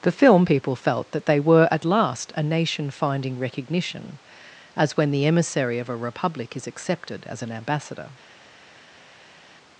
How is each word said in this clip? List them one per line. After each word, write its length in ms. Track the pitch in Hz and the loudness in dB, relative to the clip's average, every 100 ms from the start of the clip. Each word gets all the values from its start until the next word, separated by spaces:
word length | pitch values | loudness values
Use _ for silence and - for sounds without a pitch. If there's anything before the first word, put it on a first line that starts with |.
The 100 | - | -2
film 340 | - 277 185 | 6 8 8
people 320 | 180 139 139 127 | 6 2 0 -2
felt 360 | - 117 - | -2 -2 -4
that 140 | 151 - | -4 0
they 140 | 147 | 2
were 280 | 147 165 160 | 6 6 6
at 140 | 156 | 2
last 480 | 160 208 160 120 - | 0 0 0 -4 -10
a 80 | - | -4
nation 480 | 151 160 165 - 147 | -2 0 -2 -4 -8
finding 480 | - 147 139 131 127 | -4 -2 -2 -4 -4
recognition, 800 | 127 - 127 175 - - - 143 - - - - - | -6 -6 -4 -4 -4 -10 -16 -18 -20 -20 -20 -20 -12
as 220 | - 151 - | -2 0 2
when 140 | 147 | 0
the 160 | 143 147 | 2 4
emissary 520 | 170 160 156 127 120 | 2 2 -2 -2 -4
of 120 | 123 | -6
a 60 | 117 | -6
republic 600 | 120 - 180 151 117 135 | -8 -4 -6 -6 -10 -10
is 100 | 123 | -12
accepted 600 | - - 175 - 98 - | -10 -6 -6 -6 -12 -12
as 140 | 117 | -10
an 100 | 117 | -10
ambassador. 580 | 113 113 147 - - 78 131 - - - - - - - - - - - - - - _ | -8 -4 -4 -4 -14 -14 -18 -20 -20 -20 -20 -20 -20 -20 -20 -20 -20 -20 -20 -20 -20 _